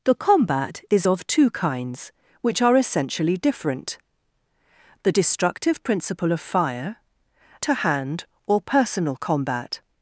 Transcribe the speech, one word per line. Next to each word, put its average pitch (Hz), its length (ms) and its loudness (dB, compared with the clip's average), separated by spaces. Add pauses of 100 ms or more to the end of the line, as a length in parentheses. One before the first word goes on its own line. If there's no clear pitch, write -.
The 254 120 4
combat 170 720 2
is 196 180 2
of 185 220 0
two 277 220 4
kinds, 127 640 -6 (260)
which 233 220 0
are 247 160 6
essentially 170 580 0
different: 165 640 -4 (1040)
the 190 80 2
destructive - 720 0
principle 175 480 -2
of 165 80 -2
fire, 151 580 -4 (640)
to 294 120 -2
hand 147 520 -2 (200)
or 208 160 2
personal 196 540 0
combat. 135 680 -4 (200)